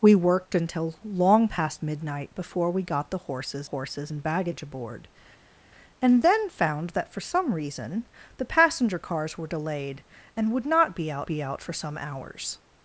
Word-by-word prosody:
We 210 -1 +11
worked 185 0 +3
until 165 -1 -1
long 210 +2 +6
past 160 -7 -3
midnight 150 -2 -5
before 175 -1 -2
we 190 +2 0
got 145 -5 -3
the 185 - -2
horses 140 -2 -7
horses 145 +2 -6
and 150 -1 -6
baggage 170 +3 -2
aboard, 125 -6 -10 0.9
and 245 -1 +7
then 410 +4 +5
found 165 - -1
that 190 - -3
for 200 - -7
some 345 - 0
reason 160 +8 -5 0.3
the 260 - -3
passenger 260 - +5
cars 155 -2 -4
were 160 -1 -7
delayed 150 -4 -5 0.3
and 220 +1 +1
would 260 +1 -1
not 320 +1 +5
be 160 -4 -3
out 140 +4 -6
be 150 -3 -3
out 135 0 -6
for 170 - -8
some 155 -1 -5
hours. 135 -2 -7
165 Hz, 175 wpm, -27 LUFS, 150-205 Hz, 0.9 s, We